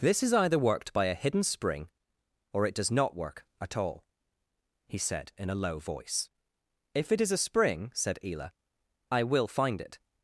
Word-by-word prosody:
"This 200 +5 +4
is 245 -2 +3
either 180 -8 +6
worked 120 -7 +1
by 100 -2 +3
a 90 -1 -1
hidden 170 +9 +2
spring 75 - -1 0.6
or 100 +1 +2
it 100 - -1
does 100 -1 +1
not 135 -1 +2
work 80 -5 -9 0.2
at - - -7
all," - - -3 0.8
he - - -7
said - - -2
in 95 -1 -5
a 100 0 -3
low 85 -4 -2
voice. 75 - -3 0.6
"If 150 +5 -1
it 220 +1 +4
is 220 -3 +3
a 190 - +3
spring," 200 - +2
said 95 -6 0
Ela, 85 -6 -7 0.6
"I 125 -1 +4
will 130 +5 +3
find 130 -10 0
it." - - -15
115 Hz, 190 wpm, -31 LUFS, -, 0.8 s, either